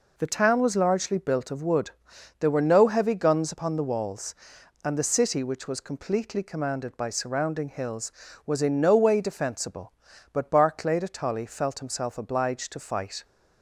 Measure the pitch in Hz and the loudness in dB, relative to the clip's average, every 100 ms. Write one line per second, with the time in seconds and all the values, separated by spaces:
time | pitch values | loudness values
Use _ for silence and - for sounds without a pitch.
0 | _ _ 160 - 214 240 247 196 180 185 | _ _ -6 2 4 4 2 4 2 2
1 | - 196 - 131 - 139 160 160 - _ | 0 -4 0 -2 -2 -6 0 0 0 _
2 | _ - - _ 156 147 151 175 220 214 | _ -20 -20 _ 0 2 6 8 8 4
3 | 214 208 - 156 160 - 165 160 139 117 | 0 2 2 2 0 -4 -4 -4 -2 -2
4 | 104 101 - - - - - _ 147 147 | -4 -6 -12 -14 -20 -20 -20 _ -4 -2
5 | 143 - 240 143 127 131 - 131 - 143 | 0 0 0 0 -4 -6 -6 -10 -8 -12
6 | - 202 220 202 196 160 143 135 127 - | -2 -4 -2 -8 -6 -6 -4 -4 -8 -6
7 | 117 - 123 131 156 156 143 - 123 113 | -6 -6 -4 -2 -2 -4 -8 -6 -6 -6
8 | - - - - - 143 143 143 160 220 | -10 -14 -20 -16 -6 0 0 4 6 6
9 | 220 214 202 - 135 113 - 98 90 _ | 6 2 -2 -4 -6 -4 -10 -10 -16 _
10 | _ - _ 139 135 151 156 - 160 165 | _ -20 _ -6 2 4 4 2 -2 -2
11 | 185 - 135 113 117 - 139 - 131 - | -4 -6 -4 -4 -8 -4 -4 -4 -10 -6
12 | 123 - 110 127 127 127 - 143 - 107 | -6 -6 -4 -2 -2 -4 -10 -12 -6 -6
13 | 95 - - _ _ _ | -6 -12 -16 _ _ _